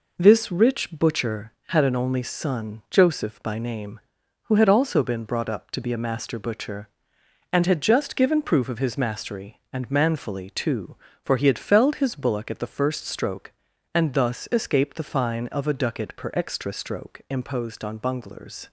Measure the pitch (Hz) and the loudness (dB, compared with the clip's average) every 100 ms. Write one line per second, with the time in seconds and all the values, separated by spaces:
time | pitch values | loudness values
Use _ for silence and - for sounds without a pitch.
0 | _ - 180 220 - 175 240 262 - 151 | _ 6 8 8 2 2 2 2 -8 2
1 | 160 - 120 107 107 _ - 165 139 123 | 2 2 -4 -4 -8 _ 0 2 4 2
2 | 127 127 120 - 151 123 110 107 _ - | 0 -2 -4 -6 -4 -4 -6 -10 _ 6
3 | 180 - 107 _ 113 110 117 110 104 113 | 6 4 -8 _ -6 -4 -4 -6 -8 -12
4 | _ _ _ _ _ 208 202 208 269 165 | _ _ _ _ _ 4 6 6 4 0
5 | 123 117 110 120 117 107 _ - 117 117 | 0 -2 -2 -4 -2 -6 _ -6 -4 -2
6 | 117 113 - 117 117 110 - 101 107 _ | -4 -6 -6 -6 -6 -8 -8 -8 -10 _
7 | _ _ _ _ _ 180 175 170 - 240 | _ _ _ _ _ 0 2 2 4 2
8 | - - 262 302 - 147 120 113 127 139 | 2 0 2 2 2 0 2 -2 -4 -2
9 | 120 107 - 98 98 _ _ 131 117 139 | -4 -4 -8 -10 -10 _ _ -8 -2 0
10 | 160 156 - 95 92 - - 120 95 - | 2 0 -4 -6 -6 -4 -2 -2 -4 -16
11 | - _ - 127 139 127 - 208 269 - | -20 _ -2 4 4 2 4 4 4 2
12 | 269 - 127 104 - 113 - - 143 151 | -4 0 -2 -2 -6 -6 -6 -2 -2 -2
13 | - - 110 95 - _ _ _ _ 170 | -10 -4 -4 -4 -12 _ _ _ _ 0
14 | 160 131 120 127 - 233 - 135 139 - | 2 2 0 -2 -2 -2 2 0 0 -4
15 | 151 143 120 117 120 143 139 135 120 - | -4 -2 0 -2 -4 -4 -2 -2 -2 -2
16 | 107 - - - 175 - 101 - - 107 | -8 -6 -4 -4 -4 -6 -6 -8 -8 -8
17 | - - _ 131 - 135 117 - 107 110 | -8 -18 _ -6 -4 -6 -6 -6 -8 -4
18 | 127 127 104 98 - - - | -4 -4 -8 -14 -14 -16 -16